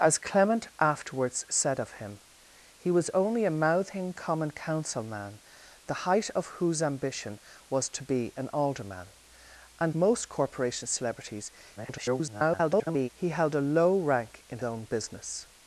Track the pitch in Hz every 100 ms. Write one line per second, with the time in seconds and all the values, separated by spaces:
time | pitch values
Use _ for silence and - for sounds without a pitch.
0 | 160 - - 196 202 226 - - 156 147
1 | - 135 127 - - - 147 131 117 -
2 | 104 104 - - - - - - 180 175
3 | 170 185 196 233 202 156 156 175 190 196
4 | 185 - - 160 151 - - 156 156 127
5 | 110 104 101 107 - - - - - -
6 | 180 196 - - - - 175 156 156 135
7 | 135 - 110 107 - - - 135 - -
8 | 131 127 117 - 131 147 143 135 98 92
9 | 90 - - - - - - - 165 156
10 | 190 233 - - 139 - 123 - 120 -
11 | 120 113 - 104 - - - - 113 -
12 | - 131 156 110 156 170 160 190 220 147
13 | 127 - 180 156 156 147 143 156 175 196
14 | 151 127 113 - - 117 120 113 110 113
15 | - 95 - - - -